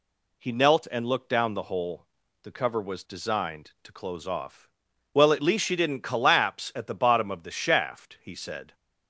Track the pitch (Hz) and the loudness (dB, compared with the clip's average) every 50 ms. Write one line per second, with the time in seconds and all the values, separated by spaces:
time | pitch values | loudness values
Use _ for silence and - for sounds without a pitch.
0 | _ _ _ _ _ _ _ _ - 127 117 120 135 143 156 156 - - - 120 | _ _ _ _ _ _ _ _ -10 -8 0 4 6 6 6 4 2 -4 -6 -4
1 | 117 120 131 127 _ _ 127 117 117 113 104 98 90 - 98 92 87 87 82 - | -2 -2 -2 -4 _ _ 0 0 2 0 -2 -4 -6 -4 -4 -4 -4 -4 -8 -10
2 | _ _ _ _ _ _ _ _ _ 135 - - 131 123 113 113 98 95 95 90 | _ _ _ _ _ _ _ _ _ -18 -6 -4 -4 -2 -2 -4 -6 -6 -10 -10
3 | - _ - 87 - 110 110 104 92 82 78 76 76 - _ _ _ - _ - | -10 _ -14 -10 -6 -4 -2 -2 -2 -4 -8 -12 -18 -20 _ _ _ -20 _ -10
4 | - 92 90 85 76 92 90 78 67 - - - _ _ _ _ _ _ _ _ | -8 -8 -8 -8 -6 -6 -6 -6 -6 -10 -16 -20 _ _ _ _ _ _ _ _
5 | _ _ _ 139 147 151 151 - 143 165 214 214 - - 185 170 170 151 139 123 | _ _ _ 6 6 6 6 4 2 0 0 0 -2 -2 -2 -2 -2 -2 -2 -8
6 | - - 127 117 123 147 170 147 113 98 - - - - _ 127 113 - 110 90 | -6 -4 -4 2 4 4 4 4 2 0 -4 -8 -14 -10 _ -10 -8 -8 -4 0
7 | 127 123 120 117 107 98 98 85 82 90 - - - 165 160 123 80 65 62 - | 4 4 4 4 2 -2 -6 -10 -10 -12 -10 -6 0 2 2 2 0 -4 -12 -18
8 | - _ - _ _ 104 85 - - - 80 71 65 - _ _ _ _ _ _ | -20 _ -20 _ _ -16 -14 -12 -10 -10 -10 -10 -12 -16 _ _ _ _ _ _
9 | _ | _